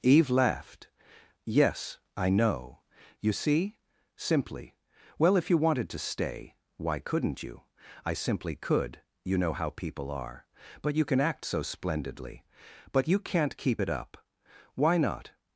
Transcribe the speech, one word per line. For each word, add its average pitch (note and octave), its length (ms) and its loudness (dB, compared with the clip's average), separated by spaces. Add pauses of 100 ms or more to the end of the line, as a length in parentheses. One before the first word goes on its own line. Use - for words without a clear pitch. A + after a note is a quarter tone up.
Eve C#3 260 8
laughed. B2 580 0 (580)
"Yes, A#2 540 0 (180)
I F#2 120 2
know." F2 500 2 (420)
"You G#2+ 120 2
see? D#3+ 440 0 (380)
Simply." - 600 -2 (440)
"Well, F#3 180 4
if - 120 -2
you F3 80 6
wanted D3 340 2
to - 80 -8
stay, A#1+ 560 -6 (220)
why D#2+ 220 -2
couldn't G#2 440 -4
you?" A#1 180 -12 (420)
"I E2+ 100 -2
simply F2 420 -4
could; D2 460 -2 (220)
you F#2 140 0
know F2 160 0
how D#2 160 -2
people D2 400 -8
are." B1+ 380 -8 (340)
"But D3 140 -4
you D3+ 100 2
can C3 140 2
act D#3 260 -2
so E2+ 160 -2
splendidly." C2+ 840 -6 (480)
"But C3+ 160 2
you F#3 120 2
can't E3 380 0
keep A#2 260 0
it G2 100 0
up." C2 300 -6 (560)
"Why D#3+ 220 2
not?" F2+ 340 -2 (240)